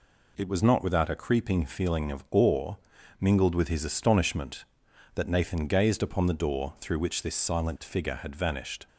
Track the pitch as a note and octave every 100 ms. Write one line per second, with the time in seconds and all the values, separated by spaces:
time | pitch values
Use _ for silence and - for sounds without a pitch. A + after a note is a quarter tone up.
0 | _ _ _ - F#2+ F#2+ A2+ B2 F#2 E2+
1 | D#2+ D#2+ - A#2+ - F2+ D2 - F#2 E2
2 | D2 C#2 - G2+ A2+ C#2 D2+ G#2 _ _
3 | - - F#2+ G2 F#2 E2+ D#2+ D#2+ D2+ -
4 | A#2 G#2 E2+ - C2+ - - _ _ _
5 | - - F2+ F2+ E2+ E2 D2+ F#2+ A2 G2+
6 | F#2+ - F2+ D#2+ D#2 C2+ C#2 - - D#2
7 | D#2+ - E2 - - E2+ E2 - - F#2+
8 | D2+ C2 D2+ C#2+ E2+ C#2+ - - -